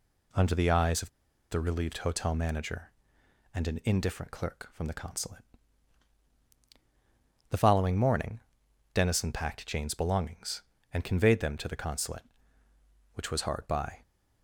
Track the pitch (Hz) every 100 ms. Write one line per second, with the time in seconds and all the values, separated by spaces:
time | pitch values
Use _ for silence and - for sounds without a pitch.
0 | _ _ _ - 90 90 85 85 82 82
1 | - _ _ _ _ 85 85 85 82 -
2 | 87 - 85 80 82 78 - 87 - _
3 | _ _ _ _ _ 92 82 80 - 98
4 | 92 - 90 - 85 - - - 80 -
5 | - - - - - _ _ _ _ _
6 | _ _ _ _ _ _ _ - _ _
7 | _ _ _ _ _ 98 110 101 92 92
8 | 131 80 80 110 _ _ _ _ _ -
9 | 90 87 82 - 78 - - 80 73 -
10 | 85 95 78 85 - - _ _ _ 87
11 | - 90 107 113 78 73 - - 82 71
12 | - - _ _ _ _ _ _ _ _
13 | _ - - 87 - - - 73 76 -
14 | _ _ _ _